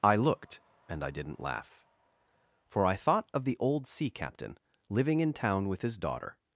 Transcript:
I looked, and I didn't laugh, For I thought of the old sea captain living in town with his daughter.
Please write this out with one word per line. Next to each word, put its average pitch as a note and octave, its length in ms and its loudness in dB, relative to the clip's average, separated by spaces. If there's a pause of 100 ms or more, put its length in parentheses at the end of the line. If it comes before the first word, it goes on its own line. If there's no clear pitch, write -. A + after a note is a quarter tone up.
I G#2 120 8
looked, - 460 0 (280)
and D#2 140 -4
I C#2 80 -4
didn't C#2+ 280 -8
laugh, - 460 -8 (800)
For G2+ 180 0
I F#2 100 4
thought F#3 380 0
of C3 120 -2
the C3 140 0
old C#3 260 0
sea C#3+ 240 -6
captain - 480 -10 (320)
living C3+ 300 2
in D#3+ 120 2
town G2 360 0
with F#2+ 160 -4
his A#2 140 -4
daughter. C2 400 -6 (180)